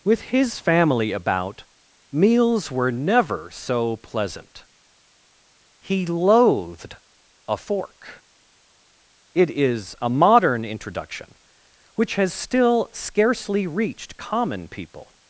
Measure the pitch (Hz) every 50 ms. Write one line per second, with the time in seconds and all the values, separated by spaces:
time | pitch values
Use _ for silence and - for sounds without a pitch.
0 | _ 190 226 - - - - 262 269 233 - - - 180 165 170 170 156 131 117
1 | 110 110 95 101 87 110 95 92 90 95 104 - - _ _ _ _ _ _ _
2 | _ _ - 147 185 220 233 240 240 233 233 214 - - 131 127 123 127 120 120
3 | 139 175 220 247 202 143 - 80 80 87 - - - - 127 120 117 117 113 110
4 | - - - 113 104 95 - - - _ _ - - _ _ _ _ _ _ _
5 | _ _ _ _ _ _ _ _ _ _ _ _ _ _ _ _ _ - 196 190
6 | 180 170 170 170 180 196 214 240 247 220 143 104 87 85 87 - - - - -
7 | _ _ _ _ _ _ _ _ _ - 107 - - - 208 196 87 - _ _
8 | - - - - _ _ _ _ _ _ _ _ _ _ _ _ _ _ _ _
9 | _ _ _ _ _ _ _ 165 185 151 127 139 143 127 120 113 98 - - -
10 | 123 117 123 139 165 196 226 240 190 147 123 113 110 107 107 107 - 107 85 87
11 | 76 - - - - _ - _ _ _ _ _ _ _ _ _ _ _ _ -
12 | 226 - - - 196 180 - - - - - 254 247 240 240 233 - - - -
13 | - - - 208 214 233 247 - - - 202 208 196 170 147 196 226 180 - -
14 | - - - - - - 208 233 247 170 107 92 85 82 - - 87 - - -
15 | - _ _ _ _